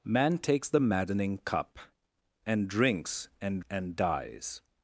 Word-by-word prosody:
Man 140 +10 +3
takes 145 -3 +2
the 150 - +5
maddening 100 -4 +1
cup - - -2 0.7
And 110 -2 +1
drinks 105 -4 +1
and 100 -1 -3
and 90 -3 -5
dies. - - -2
100 Hz, 125 wpm, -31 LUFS, 95-130 Hz, 0.7 s, the